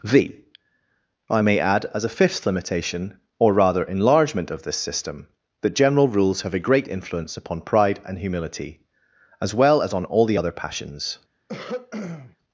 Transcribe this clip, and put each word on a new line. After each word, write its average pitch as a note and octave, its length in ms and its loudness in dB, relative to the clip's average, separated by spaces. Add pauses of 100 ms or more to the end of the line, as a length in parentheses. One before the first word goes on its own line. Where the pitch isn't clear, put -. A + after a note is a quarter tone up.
V. A2 320 4 (920)
I A2 120 2
may G#2 200 4
add G2 340 0
as G#2+ 100 -4
a A2 60 -4
fifth - 360 0
limitation, F2+ 720 -4 (180)
or A2 160 6
rather F#2 300 4
enlargement G#2+ 680 2
of D#2+ 140 -8
this D2+ 140 -4
system, D2 500 -8 (340)
that G2+ 140 -2
general C#3 320 4
rules G2 340 2
have F2+ 120 -6
a F#2+ 60 -2
great B2+ 280 2
influence F2 500 -8
upon E2+ 240 -8
pride G2+ 440 2
and F#2+ 140 -8
humility, E2 600 -6 (640)
as F#2+ 120 -4
well C3+ 280 4
as F#2 120 -2
on F2+ 120 -2
all A2 200 4
the G#2+ 120 0
other E2+ 160 0
passions. - 680 -10 (1300)